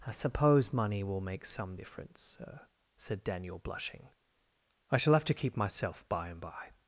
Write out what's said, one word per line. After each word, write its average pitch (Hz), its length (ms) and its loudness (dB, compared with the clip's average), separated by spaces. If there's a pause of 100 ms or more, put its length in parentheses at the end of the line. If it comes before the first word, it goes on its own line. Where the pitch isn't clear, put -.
"I 120 60 -6
suppose 143 600 4
money 104 300 0
will 98 180 -2
make 95 240 -6
some 92 320 -2
difference, - 460 -12
sir," - 460 -10 (300)
said - 280 -6
Daniel 92 340 -6
blushing. - 520 -10 (800)
"I 131 60 4
shall 151 160 6
have 156 120 6
to - 100 2
keep - 220 -2
myself 101 520 0
by 85 200 -2
and 85 120 -10
by." - 300 -12 (160)